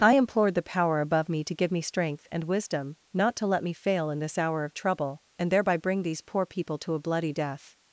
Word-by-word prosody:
I 220 +3 +10
implored 225 -6 +5
the 175 - +2
Power 170 -4 +2
above 160 +2 +2
me 155 -2 -1
to 165 - -4
give 180 +2 0
me 175 - +1
strength 160 -2 -2
and 165 -1 -3
wisdom; 160 -6 -2 0.2
not 205 +5 +3
to 210 - -1
let 185 -2 +2
me 175 - -2
fail 170 -4 0
in 150 0 -4
this 155 +3 -3
hour 160 -2 +1
of 150 0 -6
trouble, 155 -7 -2
and 175 0 -1
thereby 190 -2 +5
bring 185 +3 0
these 160 -3 -3
poor 195 -2 -1
people 170 -4 -5
to 165 - -3
a 155 - -3
bloody 165 -1 -1
death. 145 -2 -5
170 Hz, 240 wpm, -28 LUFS, 155-185 Hz, 0.2 s, I